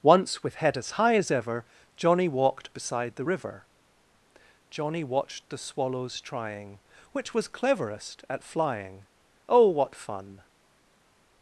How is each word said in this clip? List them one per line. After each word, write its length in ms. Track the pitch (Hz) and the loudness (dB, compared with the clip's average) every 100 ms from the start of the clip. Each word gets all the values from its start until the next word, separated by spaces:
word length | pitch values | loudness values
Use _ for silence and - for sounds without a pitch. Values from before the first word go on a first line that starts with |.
Once, 400 | 143 185 180 - | 8 8 6 -6
with 120 | 147 | -6
head 220 | - 156 135 | 0 0 0
as 140 | - | -6
high 240 | - 226 | 0 2
as 140 | 220 - | 4 2
ever, 360 | 139 117 117 - _ _ | 0 0 -6 -8 _ _
Johnny 320 | - 170 175 180 | 0 2 4 2
walked 460 | 131 135 - - | 2 2 0 -16
beside 420 | 139 - 120 120 | -12 -6 -4 -4
the 100 | - | -4
river. 440 | 135 185 104 98 _ _ _ _ _ _ _ _ _ _ _ | -4 -4 -6 -12 _ _ _ _ _ _ _ _ _ _ _
Johnny 340 | - 151 165 | -6 -4 -4
watched 460 | 143 131 - - _ | -2 -2 -2 -12 _
the 80 | 143 | -12
swallows 640 | - - 131 127 127 - | -10 -4 -2 -2 -6 -10
trying 600 | - 131 110 104 101 101 _ - - | -10 -8 -6 -8 -12 -18 _ -20 -10
Which 200 | 277 - | -10 -4
was 140 | 233 - | -4 -4
cleverest 760 | - 254 247 113 107 - - - | -2 0 0 -2 -6 -12 -18 -10
at 140 | 135 | -10
flying. 640 | - 160 156 113 95 98 - _ _ _ - | -6 -2 -2 -2 -10 -16 -20 _ _ _ 4
Oh! 220 | 247 220 | 6 8
what 260 | 151 135 - | 4 0 -2
fun! 460 | - 101 98 98 _ _ _ _ _ _ _ _ _ _ | -10 -10 -10 -20 _ _ _ _ _ _ _ _ _ _